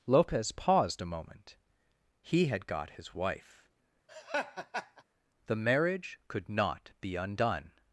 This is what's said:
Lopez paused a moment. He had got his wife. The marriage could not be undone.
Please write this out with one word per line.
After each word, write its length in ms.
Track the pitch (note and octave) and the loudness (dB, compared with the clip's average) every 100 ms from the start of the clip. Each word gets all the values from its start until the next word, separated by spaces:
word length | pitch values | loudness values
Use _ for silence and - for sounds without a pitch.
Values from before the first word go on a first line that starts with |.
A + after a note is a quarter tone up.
| - | 6
Lopez 440 | C3+ E3+ C3 A2 | 6 6 0 -4
paused 480 | - - F#3+ G2 - | -2 4 4 4 -2
a 120 | F2 | -6
moment. 460 | E2 D#2+ - - - _ _ _ _ _ _ | -6 -10 -18 -20 -20 _ _ _ _ _ _
He 260 | - E3 E3 | 0 2 4
had 180 | G2 | 0
got 260 | - D#2 D2 | -2 -6 -6
his 220 | - - | -12 -12
wife. 540 | D#2+ F#2 E2 - - _ _ _ _ _ - - D4 - - - A3+ - - _ _ _ _ - | -2 -2 -2 -10 -20 _ _ _ _ _ -20 -4 -4 -4 -10 -8 -10 -10 -20 _ _ _ _ -6
The 100 | G#2+ | -2
marriage 600 | A2 C3+ E3+ F#3+ - - _ | 2 2 2 -2 -10 -16 _
could 200 | G#2+ F2 | -8 -4
not 440 | G#2 F#2 - - _ | 0 0 -2 -14 _
be 140 | G2 | -6
undone. 600 | F2 F#2+ G2+ A#2 E2 D#2+ _ _ | -4 -4 0 0 0 -8 _ _